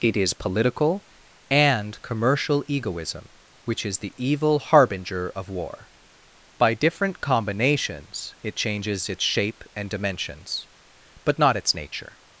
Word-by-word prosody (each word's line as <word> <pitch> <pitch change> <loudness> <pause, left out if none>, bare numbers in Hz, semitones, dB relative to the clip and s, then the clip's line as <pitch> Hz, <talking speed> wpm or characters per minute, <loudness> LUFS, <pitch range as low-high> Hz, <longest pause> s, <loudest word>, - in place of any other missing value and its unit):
It 115 -2 +2
is 95 -3 +3
political 125 - 0 0.5
and 130 -8 +4
commercial 135 +5 +1
egoism 110 - -4 0.4
which 115 -1 -3
is 100 -1 -2
the 100 - -9
evil 150 +4 +2
harbinger 95 - +4
of 95 -1 -8
war. 95 -2 -9 0.7
By 115 - +5
different 170 - 0
combinations 125 +2 0
it - - -7
changes 105 -2 -2
its 95 -1 -3
shape 105 +3 +1
and 100 -1 -7
dimensions, 100 -3 -4 0.6
but - - +1
not - - +6
its - - +2
nature. - - -9
110 Hz, 125 wpm, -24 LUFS, 100-140 Hz, 0.7 s, not